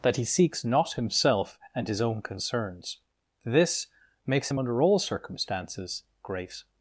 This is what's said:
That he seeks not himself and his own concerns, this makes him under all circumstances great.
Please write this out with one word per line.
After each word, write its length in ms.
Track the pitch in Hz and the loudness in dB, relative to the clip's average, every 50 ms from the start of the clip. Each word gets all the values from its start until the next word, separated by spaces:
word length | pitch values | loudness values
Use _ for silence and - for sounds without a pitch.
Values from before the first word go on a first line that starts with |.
That 160 | - 127 - | 4 2 2
he 80 | - 120 | 2 0
seeks 400 | - - - 180 156 - - - | 0 4 4 4 4 4 -2 -2
not 280 | 117 120 143 175 - - | 2 2 2 2 2 -2
himself 640 | - 120 107 - - - 147 117 98 - - - _ - - _ | -4 -2 0 0 2 4 4 4 4 0 -4 -8 _ -20 -8 _
and 120 | 127 110 | -6 -2
his 140 | 113 107 95 | -2 0 0
own 200 | 120 117 110 107 | 0 0 0 -2
concerns, 760 | - - 98 92 - - - 120 110 95 90 90 - - - _ _ _ _ _ _ _ _ _ _ | -6 -8 -8 -6 -6 -4 -4 -4 -4 -4 -8 -10 -12 -14 -14 _ _ _ _ _ _ _ _ _ _
this 440 | 113 120 156 175 170 - - - _ _ _ _ _ _ _ _ | 2 4 4 4 4 0 -6 -6 _ _ _ _ _ _ _ _
makes 260 | - 135 139 - - | 0 0 0 0 0
him 100 | 147 | -2
under 240 | 135 131 120 117 120 | 0 0 0 2 4
all 180 | 147 185 208 185 | 4 4 4 2
circumstances 1040 | - - 107 - - - 90 - - - 101 92 92 - - - 92 87 - - _ _ _ _ - | 2 -2 -4 -6 -6 -10 -8 -8 -6 -4 -4 -6 -6 -8 -10 -10 -8 -8 -10 -12 _ _ _ _ -10
great. 400 | - 95 92 90 90 - - - _ _ _ | -8 -8 -8 -8 -10 -14 -18 -18 _ _ _